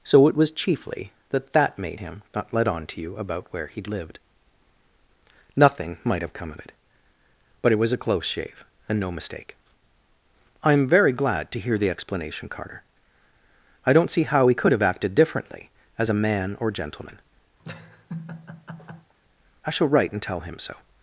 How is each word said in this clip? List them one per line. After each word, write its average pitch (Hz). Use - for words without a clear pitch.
So 139
it -
was 151
chiefly -
that -
that 147
made 82
him 90
not -
let 113
on 82
to -
you 85
about 90
where 80
he'd 98
lived. 98
Nothing 90
might 101
have 80
come 80
of 73
it; -
but 120
it 107
was 113
a 127
close 98
shave, -
and 110
no 92
mistake.' -
"'I'm 143
very 170
glad 117
to -
hear 107
the 101
explanation, 85
Carter. -
I 127
don't 160
see 160
how 135
he 123
could -
have 110
acted 95
differently, -
as 110
a 107
man 104
or 113
gentleman. -
I 151
shall 156
write 135
and 104
tell 87
him 80
so. -